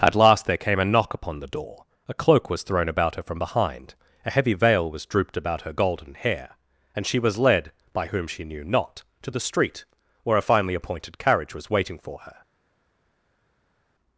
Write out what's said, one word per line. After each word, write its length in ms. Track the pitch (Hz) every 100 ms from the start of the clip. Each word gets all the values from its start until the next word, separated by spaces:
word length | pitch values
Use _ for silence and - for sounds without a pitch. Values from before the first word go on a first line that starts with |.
At 140 | 90
last 320 | 98 110 110 -
there 100 | 87
came 220 | - 98
a 60 |
knock 280 | 95 113 107
upon 280 | - 90 76
the 60 | 82
door, 380 | 151 151 - _ _ -
a 60 |
cloak 340 | - - 147 -
was 140 | 87
thrown 260 | - 92 82
about 260 | 82 85
her 80 | -
from 160 | - 85
behind, 580 | 85 120 92 64 65 - _ _
a 60 | 117
heavy 240 | 135 123
veil 360 | 95 117 101 82
was 140 | 76
drooped 320 | - 104 90 -
about 260 | 85 80
her 120 | -
golden 420 | 78 95 85 71
hair, 420 | 69 120 82 65 - _ _ _
and 100 | -
she 140 | 98 127
was 180 | 113 101
led, 360 | 131 95 - _ _
by 140 | 92 85
whom 220 | 98 82
she 160 | -
knew 180 | 78 76
not, 400 | 76 117 85 - _ _
to 80 | -
the 100 | 120
street, 460 | - - 113 - - _ _ _
where 120 | 117 104
a 60 |
finely 320 | - 110 95
appointed 440 | 90 - 85 - -
carriage 360 | 139 110 90
was 160 | - -
waiting 280 | 104 92 82
for 220 | - 73
her. 160 | - - _ _ _ _ _ _ _ _ _ _ _ _ _ _ _ _ _